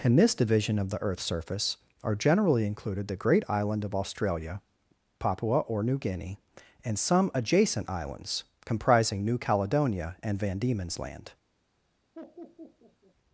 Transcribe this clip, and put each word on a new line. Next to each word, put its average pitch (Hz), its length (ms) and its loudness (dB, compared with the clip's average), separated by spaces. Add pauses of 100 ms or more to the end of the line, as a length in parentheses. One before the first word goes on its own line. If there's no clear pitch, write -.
In 120 120 6
this 214 180 6
division 110 460 2
of 98 100 -2
the 98 100 -4
earth's 95 240 -2
surface - 540 -4 (260)
are 107 120 0
generally 143 500 4
included 104 420 -4
the 101 80 -4
great 147 320 4
island 104 380 0
of 98 80 -6
Australia, 98 640 -2 (600)
Papua 113 400 0
or 107 240 -2
New 131 160 0
Guinea, 92 400 -6 (440)
and 110 140 -4
some 185 380 2
adjacent 151 520 2
islands, 76 560 -6 (220)
comprising 113 580 2
New 113 140 0
Caledonia 101 880 0
and 104 160 -2
Van 95 180 -2
Diemen's 101 420 -2
Land. 71 340 -12 (2000)